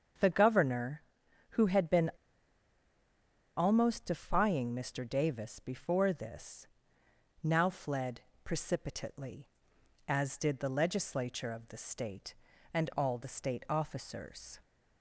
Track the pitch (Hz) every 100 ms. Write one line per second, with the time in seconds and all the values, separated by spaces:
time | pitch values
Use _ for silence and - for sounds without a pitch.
0 | _ _ 196 165 214 214 143 123 123 151
1 | _ _ _ _ _ - 208 196 170 175
2 | 165 - _ _ _ _ _ _ _ _
3 | _ _ _ _ _ - 180 220 233 -
4 | - 175 - 170 214 160 120 120 123 -
5 | 120 139 160 113 107 - - 131 - 180
6 | 196 160 110 82 - - - _ _ _
7 | _ _ _ _ 156 160 180 180 - 139
8 | 127 120 - _ - 170 - 131 147 -
9 | - - 135 110 - _ _ _ _ _
10 | - 139 139 - 151 135 135 131 170 196
11 | - 139 123 - 120 113 117 110 - -
12 | 117 98 - - _ - - 165 160 -
13 | 135 120 127 - 139 120 - 156 151 135
14 | - 104 80 - - - _ _ _ _